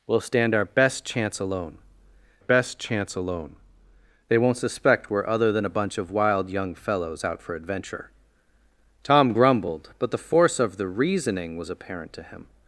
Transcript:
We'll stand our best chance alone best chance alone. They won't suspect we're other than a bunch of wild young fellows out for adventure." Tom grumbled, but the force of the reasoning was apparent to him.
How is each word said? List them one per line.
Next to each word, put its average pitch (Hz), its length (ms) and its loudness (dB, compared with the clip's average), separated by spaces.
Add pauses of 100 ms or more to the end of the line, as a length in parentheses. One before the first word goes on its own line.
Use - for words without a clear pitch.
We'll 113 120 2
stand 117 360 2
our 104 100 2
best 131 400 2
chance 107 340 -4
alone 92 380 -6 (600)
best - 420 0
chance 101 360 -4
alone. 90 400 -6 (720)
They 117 100 4
won't 120 200 4
suspect - 520 2
we're 101 180 0
other 110 240 2
than 104 140 0
a 92 40 -2
bunch 101 280 -2
of 92 140 -6
wild 101 380 2
young 95 260 -4
fellows 85 480 -4
out 85 180 -4
for 85 140 -8
adventure." 90 560 -10 (920)
Tom 139 300 6
grumbled, 107 680 2
but 120 140 -2
the 113 60 -4
force 165 420 2
of 98 180 -2
the 98 100 -4
reasoning 98 720 -2
was 82 120 -10
apparent 87 440 -12
to 90 100 -16
him. 87 260 -18 (180)